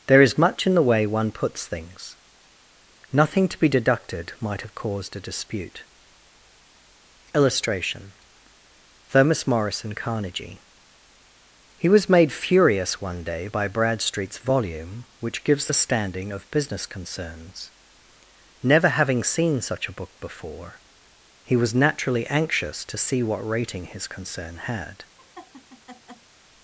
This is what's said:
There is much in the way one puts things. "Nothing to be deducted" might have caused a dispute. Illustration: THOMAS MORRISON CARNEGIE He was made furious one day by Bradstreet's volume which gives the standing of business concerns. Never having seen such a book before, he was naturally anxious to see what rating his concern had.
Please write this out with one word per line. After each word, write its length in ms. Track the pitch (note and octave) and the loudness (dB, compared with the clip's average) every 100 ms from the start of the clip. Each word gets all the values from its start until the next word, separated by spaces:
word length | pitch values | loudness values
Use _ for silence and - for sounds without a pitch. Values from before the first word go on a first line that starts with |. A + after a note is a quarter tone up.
| - | 8
There 140 | C3+ | 8
is 160 | C3 - | 8 6
much 280 | E3+ - | 2 2
in 100 | F#3+ | 2
the 60 | F3+ | 4
way 240 | C3 A2 | 6 4
one 260 | G#2 G#2+ A2 | 2 0 0
puts 360 | - C3 - - | -2 -4 -4 -8
things. 480 | E2+ E2+ F#2 - - _ _ _ _ _ _ _ _ - | -8 -10 -16 -18 -20 _ _ _ _ _ _ _ _ -2
"Nothing 340 | C3+ D#3 F#3+ F#3+ | 2 4 4 0
to 80 | - | 2
be 120 | D#3 | 2
deducted" 640 | C3 A#2 A#2 - F2 E2+ - | 4 2 0 -2 -8 -8 -6
might 220 | G#2+ G2+ | -4 -4
have 140 | G#2 | -8
caused 400 | - A2 G2+ F#2 | -8 -6 -6 -8
a 60 | G2+ | -12
dispute. 640 | F#2+ - - G#2 F2 - - - - - _ _ _ - _ _ _ _ _ _ - | -10 -10 -6 -8 -8 -12 -20 -20 -20 -20 _ _ _ -20 _ _ _ _ _ _ -4
Illustration: 800 | D3+ C#3 - - G2 - - G2+ - _ _ _ _ _ _ - _ _ | 2 4 2 -2 -4 -4 -8 -14 -20 _ _ _ _ _ _ -20 _ _
THOMAS 360 | C3+ C#3 D#3+ | 4 4 2
MORRISON 480 | - A#2 G#2 - A2 | 0 0 0 -4 -8
CARNEGIE 680 | G#2 - A2+ G2 - - F#2+ _ _ _ _ _ _ _ _ _ _ _ - | -8 -4 -4 -4 -8 -12 -16 _ _ _ _ _ _ _ _ _ _ _ -2
He 120 | E3+ | 4
was 200 | G#3 F#3+ | 4 6
made 220 | F3+ D#3 | 6 6
furious 680 | - - F3+ E3 G2 F2+ - | 2 2 4 6 4 -2 -6
one 240 | F#2+ F2 | -6 -6
day 240 | E2+ E2 G2 | -6 -6 -6
by 200 | G#2+ G2+ | -4 -2
Bradstreet's 720 | A2 A2+ A2+ - - G2 - | 0 0 0 -4 -4 -6 -6
volume 680 | B2 C3+ G2 D#2+ E2 A2 - _ | 0 0 0 -6 -10 -14 -16 _
which 240 | A2+ - | -8 -4
gives 260 | - C#3 - | 0 2 2
the 80 | |
standing 580 | C#3+ - A#2+ G2+ F#2 G2+ | -2 0 0 0 -6 -8
of 180 | G2 - | -10 -4
business 340 | D3+ C#3 G2 - | -4 -2 -8 -8
concerns. 840 | G2 F2 - E2+ D#2+ F2+ - - _ _ - - - - _ _ _ | -12 -12 -10 -10 -12 -16 -18 -20 _ _ -20 -20 -20 -20 _ _ _
Never 280 | B2+ D#3 E3 | 4 4 4
having 340 | C3+ C#3 B2 | 2 0 2
seen 360 | - - E3 C3+ | 0 0 2 0
such 280 | - - - | -2 -8 -8
a 60 | |
book 180 | F#2+ F2+ - | -10 -14 -12
before, 600 | - - E2 D#2 F2 - - _ _ _ _ _ | -14 -12 -12 -12 -14 -18 -20 _ _ _ _ _
he 140 | - B2 | 0 2
was 180 | A#2 | 2
naturally 520 | B2 D3 - - B2 A#2 | 4 2 2 -2 -2 0
anxious 560 | D3 D#3 - D#2 - | -2 0 -2 -4 -8
to 140 | - - | -10 -4
see 240 | - B2+ | -2 0
what 220 | A2+ G2 A2 | 0 -2 -2
rating 400 | A2+ A#2+ F#2 F2 | -4 -4 -8 -12
his 200 | F#2+ - | -12 -12
concern 520 | - F#2 - E2 E2+ | -10 -10 -10 -10 -10
had. 460 | - A2 D#2 F#2+ - - - - - C4 - B3+ - B3 - - _ _ _ _ | -6 -6 -8 -14 -20 -20 -20 -20 -20 -20 -20 -20 -20 -20 -20 -20 _ _ _ _